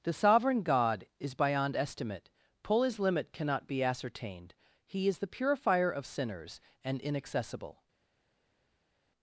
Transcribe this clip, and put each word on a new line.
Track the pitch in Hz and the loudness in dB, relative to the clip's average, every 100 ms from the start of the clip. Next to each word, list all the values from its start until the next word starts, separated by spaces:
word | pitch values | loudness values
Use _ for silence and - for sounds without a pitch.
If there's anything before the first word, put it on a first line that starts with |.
The | - | -4
sovereign | 160 208 226 254 247 | 2 6 6 4 0
God | 160 131 117 107 - _ | 2 4 4 0 -8 _
is | 143 | -8
beyond | - 143 143 139 | 0 2 2 0
estimate; | 127 139 - 120 92 _ _ _ _ | 0 -4 -4 -6 -6 _ _ _ _
pull | - 220 | 0 2
His | 262 220 | 2 2
limit | 190 170 147 | 2 2 -2
cannot | - 147 139 - | -4 -2 -2 -2
be | 135 | 0
ascertained; | 127 127 123 - 110 90 87 - _ _ _ | 0 0 -6 -8 -10 -10 -16 -20 _ _ _
He | 196 190 | 0 0
is | 185 | 0
the | 196 | -8
purifier | - 262 277 - 180 180 | -2 -2 0 2 4 2
of | 143 - | -2 -8
sinners, | - 123 90 80 - _ _ | -6 -6 -6 -12 -16 _ _
and | 131 135 | -6 -4
inaccessible. | 147 143 - 131 117 120 80 - _ _ _ _ _ _ _ _ _ _ _ _ _ _ | -2 -4 -2 -4 -4 -8 -10 -14 _ _ _ _ _ _ _ _ _ _ _ _ _ _